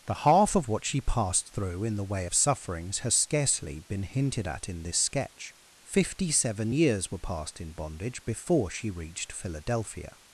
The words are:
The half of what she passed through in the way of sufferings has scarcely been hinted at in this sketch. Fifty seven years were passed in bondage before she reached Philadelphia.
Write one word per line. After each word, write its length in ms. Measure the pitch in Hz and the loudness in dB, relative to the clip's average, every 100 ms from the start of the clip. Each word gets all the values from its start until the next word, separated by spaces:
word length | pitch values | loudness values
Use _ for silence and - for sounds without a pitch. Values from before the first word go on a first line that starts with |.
| - | -4
The 60 | 101 | 2
half 320 | 143 175 208 196 | 6 8 6 4
of 120 | 123 | 2
what 180 | 104 - | -2 0
she 160 | 143 | 0
passed 500 | - 123 98 92 - | 2 2 2 0 -2
through 320 | - 95 90 | -4 -4 -2
in 120 | 113 104 | -2 -2
the 80 | |
way 220 | 98 98 | -2 -2
of 120 | 87 | 0
sufferings 640 | - 147 135 - 82 87 - | 2 2 2 -2 -6 -4 -4
has 160 | 120 | 2
scarcely 680 | - - 147 139 - - 73 | 2 2 2 2 0 -4 -10
been 220 | - 98 | -6 -4
hinted 440 | 98 131 139 123 95 | -2 0 0 0 -4
at 220 | 71 - | -6 -6
in 140 | 85 | -8
this 160 | 85 - | -2 0
sketch. 560 | - 139 - - - - - - | 0 0 -4 -8 -16 -16 -20 -20
Fifty 480 | - 196 180 - 185 | 0 2 2 0 0
seven 440 | - 120 104 110 | 2 2 0 0
years 380 | 139 160 101 - | 4 4 4 -2
were 80 | 92 | -6
passed 420 | - 82 76 - | -4 -4 -6 -10
in 120 | 82 | -10
bondage 520 | 80 78 80 110 - | -8 -8 -6 -6 -6
before 460 | - 110 - 170 90 | -6 -6 2 2 2
she 200 | - 110 | -4 -6
reached 400 | 87 80 82 - | -6 -10 -8 -10
Philadelphia. 880 | - 98 78 76 117 107 - - - - | -8 -8 -6 -2 -2 -2 -8 -12 -16 -20